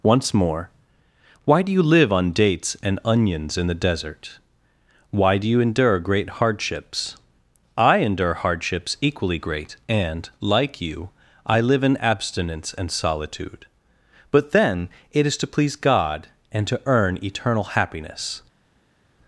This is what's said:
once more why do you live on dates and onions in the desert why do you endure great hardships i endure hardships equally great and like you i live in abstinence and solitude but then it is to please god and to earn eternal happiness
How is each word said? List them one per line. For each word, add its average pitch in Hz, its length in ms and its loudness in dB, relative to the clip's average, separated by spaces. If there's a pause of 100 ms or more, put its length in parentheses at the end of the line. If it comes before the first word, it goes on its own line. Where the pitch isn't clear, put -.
once 120 300 4
more 85 380 0 (720)
why 151 160 4
do 190 100 -2
you 190 120 2
live 156 280 6
on 90 200 2
dates 95 500 0
and 98 240 -2
onions 98 500 0
in 87 120 -2
the 85 140 -2
desert 80 580 -4 (720)
why 98 260 4
do 101 100 -2
you 117 120 4
endure 117 400 2
great 98 420 -2
hardships - 760 -4 (600)
i 135 200 4
endure 95 360 0
hardships 85 680 -4
equally 92 360 -2
great 78 380 -8 (120)
and 82 420 -2 (100)
like 110 400 0
you 82 300 -8 (360)
i 113 140 2
live 131 240 2
in 135 140 4
abstinence 87 760 -4
and 90 160 -6
solitude - 760 -6 (680)
but 143 200 4
then 104 360 2 (240)
it 147 140 2
is 143 120 -2
to - 100 -4
please 147 280 -2
god 80 520 0 (240)
and 107 160 -2
to 123 180 -4
earn 104 360 2
eternal 104 420 -2
happiness - 800 -6 (880)